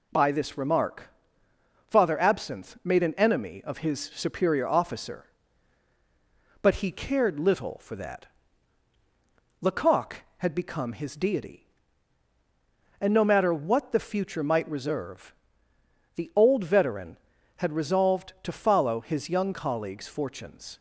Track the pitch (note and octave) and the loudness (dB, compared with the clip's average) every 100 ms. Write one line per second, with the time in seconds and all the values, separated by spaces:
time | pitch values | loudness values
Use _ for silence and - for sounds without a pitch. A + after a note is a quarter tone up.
0 | _ - C#3+ C#3+ C#3 - C3+ D#3+ G#2+ - | _ 0 2 0 -4 -6 0 0 0 -6
1 | - _ _ _ _ _ _ _ _ A3 | -20 _ _ _ _ _ _ _ _ 4
2 | E3+ D3+ F3+ - - G#2+ - - F3+ F3+ | 4 2 2 2 -6 -12 -12 -10 2 2
3 | E3+ D#3 A3 E3 G2 E2+ - C3+ D#3+ C#3 | 2 2 2 2 -4 -10 -10 -6 -4 -4
4 | - - E3 - F3 D3 A#2+ D#3+ F3 A2+ | -8 -6 -8 0 0 0 2 0 0 -8
5 | - - - _ _ _ _ _ _ _ | -10 -14 -16 _ _ _ _ _ _ _
6 | _ _ _ _ _ _ G3+ - F#3+ - | _ _ _ _ _ _ 2 2 -4 -6
7 | - C#4 A3+ D3 F3+ F#3 A2 - - G2 | -4 0 0 2 0 0 -4 -10 -12 -10
8 | F2 - - _ _ _ _ _ _ _ | -10 -12 -18 _ _ _ _ _ _ _
9 | _ _ _ _ _ _ F#3 F#3 D#4+ F#3+ | _ _ _ _ _ _ -2 2 4 4
10 | - - _ _ F3+ D#3 F3 D#3+ A#2+ G#2 | 0 -14 _ _ -2 -2 -6 -6 -6 -6
11 | D3 D3 F#3 E3 - - _ _ _ _ | -10 -4 -2 -2 -6 -18 _ _ _ _
12 | _ _ _ _ _ _ _ _ _ _ | _ _ _ _ _ _ _ _ _ _
13 | G3+ A3 G#3 G3+ F3+ E3 D#3 B3+ - G#3+ | 2 2 4 4 4 0 0 -2 0 -4
14 | - G#3 F#3 E3+ D3 D#3+ - D3 C3+ C#3+ | -2 -6 -4 -4 2 0 0 -6 -4 -6
15 | F2+ F#2 - _ _ _ _ _ _ _ | -6 -14 -20 _ _ _ _ _ _ _
16 | _ - E3+ - A3+ C4+ E3 G3+ C#3+ G2+ | _ -10 -2 6 6 6 4 4 4 -2
17 | E2+ - _ _ _ _ E3+ D3+ C#3+ F#3+ | -10 -16 _ _ _ _ -4 -2 0 2
18 | F#3+ F#3 - - - - A3 G3 B2+ A2+ | 2 0 -4 -12 -10 -4 2 2 2 -2
19 | - D#3 - F3+ G3 F#3 D3 A#2+ G#2 G2+ | -4 -6 -2 -2 -2 -4 -4 -4 -6 -10
20 | - - E3+ - E2+ - - - | -10 -8 -8 -8 -16 -16 -20 -18